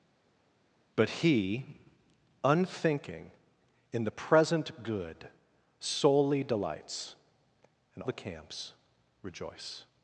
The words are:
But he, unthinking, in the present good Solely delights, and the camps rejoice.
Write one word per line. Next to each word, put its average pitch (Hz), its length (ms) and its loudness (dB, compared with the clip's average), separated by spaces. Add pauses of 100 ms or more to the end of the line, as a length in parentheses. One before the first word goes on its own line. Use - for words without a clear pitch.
(960)
But 113 140 4
he, 120 560 0 (760)
unthinking, 143 880 0 (600)
in 117 120 -4
the 107 80 -2
present 156 720 2
good 95 460 -8 (540)
Solely 143 600 2
delights, - 720 -6 (800)
and 92 80 0
the 120 100 10
camps - 600 -10 (500)
rejoice. - 600 -10 (180)